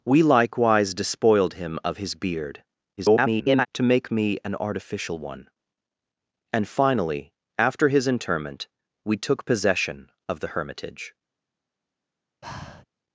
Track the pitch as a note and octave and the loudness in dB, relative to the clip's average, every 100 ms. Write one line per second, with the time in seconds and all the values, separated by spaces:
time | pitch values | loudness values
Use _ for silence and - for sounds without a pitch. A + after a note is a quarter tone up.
0 | - C#3+ D#3 B2+ A#2 - A#2 G#2+ G2 F#2+ | 4 4 6 6 4 2 4 4 2 -2
1 | G2 - A2+ G#2 F2+ F#2+ E2+ D#2+ F2 E2 | -6 2 4 6 4 -2 -8 -4 -6 -6
2 | F#2+ D#2+ F#2+ E2 C#2+ - _ _ _ - | -8 -6 -4 -4 -6 -12 _ _ _ -4
3 | F#2+ A2+ B2+ A2 - - B2+ - B2 B2+ | 2 4 4 0 2 0 0 -2 2 2
4 | - A2+ G#2+ G2+ G#2 G2 G#2 G2 - G#2 | 0 -2 0 -2 -6 -6 -6 -6 -8 -10
5 | - E2 C#2+ C2+ - _ _ _ _ _ | -8 -8 -10 -14 -18 _ _ _ _ _
6 | _ _ _ _ _ A#2 G2+ - C3+ A#2+ | _ _ _ _ _ -4 -2 2 2 2
7 | E2 D2 D2 _ _ - A#2+ - D3 C#3 | -2 -4 -8 _ _ -2 -2 2 2 2
8 | B2+ B2 - E2 D2 C#2+ - _ _ _ | 2 -2 -2 -4 -4 -12 -18 _ _ _
9 | G#2 G#2+ - C#3 - A#2 G2+ F#2 - C#2+ | -4 -4 -2 -4 0 0 2 0 -2 -8
10 | C2+ _ - D#2+ E2+ F2 D2 C2 D2+ - | -18 _ -10 -8 -6 -6 -8 -10 -12 -14
11 | - _ _ _ _ _ _ _ _ _ | -18 _ _ _ _ _ _ _ _ _
12 | _ _ _ _ - - - - _ _ | _ _ _ _ -18 -16 -16 -20 _ _
13 | _ | _